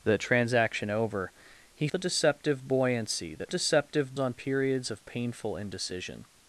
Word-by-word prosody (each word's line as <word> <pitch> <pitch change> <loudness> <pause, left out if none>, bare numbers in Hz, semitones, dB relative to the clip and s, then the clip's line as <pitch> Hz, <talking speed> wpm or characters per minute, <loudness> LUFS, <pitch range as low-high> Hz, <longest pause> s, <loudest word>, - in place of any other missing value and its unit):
The 105 -1 +4
transaction 120 -2 +3
over, 105 -3 -1 0.4
he 150 - -1
the 190 - -1
deceptive 150 -6 +1
buoyancy 120 -11 +1
that - - -10
deceptive 145 -6 +1
on 130 -2 0
periods 135 +2 -1
of 105 -2 -10
painful 120 -3 -5
indecision. 95 -2 -7
125 Hz, 130 wpm, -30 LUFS, 105-135 Hz, 0.4 s, The